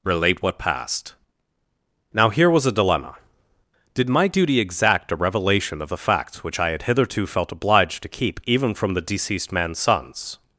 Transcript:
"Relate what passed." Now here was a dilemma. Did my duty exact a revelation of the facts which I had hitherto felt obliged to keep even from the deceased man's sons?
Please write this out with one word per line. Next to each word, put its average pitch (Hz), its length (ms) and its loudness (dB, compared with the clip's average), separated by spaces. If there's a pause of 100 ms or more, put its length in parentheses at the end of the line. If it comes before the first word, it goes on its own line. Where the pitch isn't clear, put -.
"Relate 87 400 2
what 92 160 -2
passed." - 580 -6 (960)
Now 113 160 4
here 165 200 4
was 156 160 4
a 127 60 2
dilemma. 90 460 0 (760)
Did 123 140 0
my 156 200 2
duty 160 320 2
exact 98 520 0
a 87 40 0
revelation 92 680 0
of 78 80 -8
the 87 80 -4
facts - 440 -2
which - 160 -8
I 85 120 0
had 80 140 -6
hitherto 120 440 0
felt - 240 -4
obliged 98 520 2
to - 40 -12
keep - 380 -6
even 120 280 2
from 98 200 -2
the 90 80 0
deceased 98 500 -4
man's 85 280 -2
sons? - 600 -2 (200)